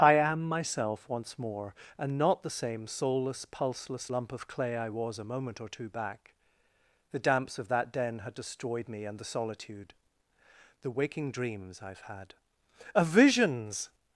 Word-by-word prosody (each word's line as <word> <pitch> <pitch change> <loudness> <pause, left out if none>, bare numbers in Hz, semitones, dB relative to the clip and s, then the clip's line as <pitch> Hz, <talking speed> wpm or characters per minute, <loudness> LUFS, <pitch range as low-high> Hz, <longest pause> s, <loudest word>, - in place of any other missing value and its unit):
I 150 0 +12
am 155 +1 +5
myself 160 -10 -1
once 115 -2 -5
more, 105 -5 -6 0.2
and 140 -1 -2
not 180 +5 +5
the 160 - -6
same 115 -5 -4
soulless, 130 +1 -1
pulseless 130 -2 -4
lump 125 0 -3
of 125 - -9
clay 120 -3 -2
I 115 -1 -3
was 115 +1 -4
a 110 - -8
moment 125 -1 -5
or 110 - -9
two 115 +2 -10
back. - - -7 0.8
The - - -3
damps 130 0 +3
of - - -6
that 120 -1 +1
den 120 -3 -2
had 120 +3 -10
destroyed 120 -2 -6
me 105 -3 -9
and 105 0 -8
the 115 - -11
solitude 110 -3 -6 0.9
the 135 - -3
waking 140 +2 -1
dreams 100 -7 -6
I've 95 -1 -12
had 100 -3 -14 0.6
a - - +8
visions! 170 - +7
120 Hz, 165 wpm, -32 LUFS, 110-140 Hz, 0.9 s, I